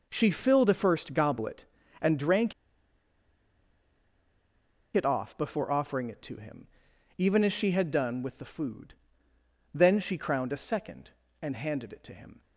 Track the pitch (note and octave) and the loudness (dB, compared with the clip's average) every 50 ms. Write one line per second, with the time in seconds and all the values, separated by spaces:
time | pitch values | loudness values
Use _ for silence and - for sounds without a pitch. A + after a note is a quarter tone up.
0 | _ _ - - A3+ G#3+ D#3+ - - B3+ C4+ C4+ B3+ G3+ G3 - - F#3 E3+ D#3 | _ _ 0 2 2 2 2 2 2 4 6 6 6 4 4 4 4 2 2 2
1 | - - C3 D#3+ D3+ D3 C3+ A#2 G#2+ A2+ - - - _ _ _ _ _ _ - | -2 -4 -2 0 0 0 0 -2 -4 -6 -8 -12 -20 _ _ _ _ _ _ -2
2 | - D#3+ D#3+ C3 C#3 D#3 F#3 G#3 A#3 A3 - _ _ _ _ _ _ _ _ _ | 0 0 0 2 2 2 4 4 2 -2 -4 _ _ _ _ _ _ _ _ _
3 | _ _ _ _ _ _ _ _ _ _ _ _ _ _ _ _ _ _ _ _ | _ _ _ _ _ _ _ _ _ _ _ _ _ _ _ _ _ _ _ _
4 | _ _ _ _ _ _ _ _ _ _ _ _ _ _ _ _ _ _ - G3+ | _ _ _ _ _ _ _ _ _ _ _ _ _ _ _ _ _ _ -2 0
5 | - C#3 C3+ G#2+ A2 - - - D3+ - - D3+ - - C#3+ C#3+ C#3 - - C3 | 2 2 0 0 -2 -8 -6 -6 -6 -4 -2 -4 -2 0 -2 -2 -2 -2 -4 -4
6 | B2 A#2 A2 - - - A#2+ - G#2 - - - - _ _ _ _ _ _ _ | -4 -4 -10 -12 -14 -14 -12 -12 -12 -14 -16 -18 -20 _ _ _ _ _ _ _
7 | _ _ _ - F3+ F#3+ F#3+ G#3+ G#3 G3+ G3 - G#3+ G3 F3 F#3+ F#3 D#3 C3 D3+ | _ _ _ 0 0 2 4 4 2 2 0 0 0 2 2 2 0 0 0 -2
8 | C3 A#2+ A#2+ B2+ B2+ C3 - - C3 - - - D#3 B2+ G#2+ - - - - _ | 0 0 -4 -4 -6 -6 -8 -10 -16 -14 -8 -6 -6 -6 -6 -10 -16 -20 -20 _
9 | _ _ _ _ _ _ _ _ _ _ _ _ _ _ - C#3+ E3+ F3+ G3 G#3+ | _ _ _ _ _ _ _ _ _ _ _ _ _ _ 2 6 6 6 6 4
10 | F#3+ - F#3+ D#3 - - D3 C3 B2+ B2 C#3 C3+ - - A3+ G3 - - D2+ B1+ | 0 -2 -6 -4 -2 -2 -2 0 0 -4 -4 -6 -4 -4 -4 -4 -4 -8 -16 -16
11 | C2 - _ _ _ _ _ _ - D3 C3 A2+ B2+ D#3 D3+ C3+ A#2 G2+ - - | -20 -20 _ _ _ _ _ _ -8 -8 -6 -4 -4 -4 -4 -4 -6 -8 -14 -16
12 | - - F#2+ F2 - - - - _ _ _ | -16 -18 -16 -16 -16 -20 -20 -20 _ _ _